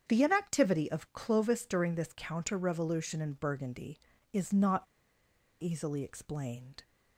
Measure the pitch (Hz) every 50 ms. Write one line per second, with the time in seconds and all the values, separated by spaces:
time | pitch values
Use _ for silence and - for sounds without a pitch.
0 | _ - 233 220 277 302 381 403 403 - - - 269 190 185 156 151 - - 156
1 | - _ _ - - - 220 220 214 226 240 233 - _ - 180 175 170 170 165
2 | 160 - - - - - 160 170 165 - 208 185 180 180 165 165 165 160 170 160
3 | 156 - - 160 156 151 139 - - 143 143 135 139 127 123 - - - 151 _
4 | _ _ _ _ _ _ - 202 170 - 202 196 196 196 190 190 - _ _ _
5 | _ _ _ _ _ _ _ _ _ _ _ _ - 175 170 147 - 151 147 143
6 | 135 - - - - - 147 147 139 123 120 123 123 131 139 - - _ _ _
7 | _ _ _